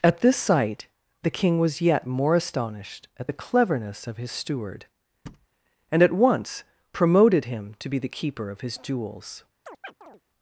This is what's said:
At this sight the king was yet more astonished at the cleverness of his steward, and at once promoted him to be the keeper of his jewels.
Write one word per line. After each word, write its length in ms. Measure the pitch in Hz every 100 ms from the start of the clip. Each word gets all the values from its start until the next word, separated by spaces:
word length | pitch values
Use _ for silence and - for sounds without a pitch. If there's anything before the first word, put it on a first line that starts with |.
At 180 | 170 170
this 160 | 240 262
sight 520 | - 139 110 107 - _ _ _
the 60 | 165
king 280 | - 185 170
was 240 | 165 147
yet 240 | 170 151 127
more 280 | 127 143
astonished 720 | 170 - 135 113 104 95 - - -
at 100 | -
the 140 | -
cleverness 640 | - 247 220 135 107 101 -
of 120 | 110
his 120 | 120
steward, 560 | - - 139 101 - - _ _ _ - - _ _ _ _ _
and 100 | 160
at 120 | 175
once 500 | 185 254 147 107 - - _ _
promoted 520 | - 170 180 226 175
him 300 | 120 117 101
to 160 | 98 131
be 80 | 135
the 180 | 127 -
keeper 320 | 151 131 101
of 120 | 101
his 180 | 123 -
jewels. 680 | - 131 104 95 - - _ _ - - - _ 330 381 _ _